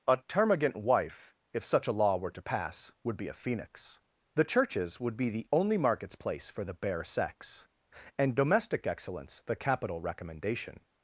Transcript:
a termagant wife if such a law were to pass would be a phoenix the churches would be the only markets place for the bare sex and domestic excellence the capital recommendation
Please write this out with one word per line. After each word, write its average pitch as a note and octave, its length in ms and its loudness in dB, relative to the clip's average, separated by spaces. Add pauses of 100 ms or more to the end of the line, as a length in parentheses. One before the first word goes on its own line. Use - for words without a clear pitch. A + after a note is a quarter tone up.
a C3 100 6 (100)
termagant F3+ 480 2
wife G#2+ 600 0 (180)
if A2+ 100 -2
such - 240 2
a C3 40 0
law G#2 260 4
were F2+ 140 -4
to F#2 100 -12
pass F2+ 500 -4 (120)
would A2+ 140 -2
be G2 100 -6
a C#2 60 -8
phoenix - 680 -8 (320)
the D#3 100 4
churches A#2 560 0
would A#2+ 160 -4
be B2 140 0
the A2 220 -4
only G3+ 260 4
markets A#2 380 0
place - 360 -6
for G#2+ 140 -6
the E2+ 100 -6
bare F2 300 -2
sex - 640 -6 (500)
and C3+ 180 2
domestic D3+ 520 2
excellence F2 540 -6
the A2+ 160 -4
capital A#2+ 420 -2
recommendation E2 840 -6 (180)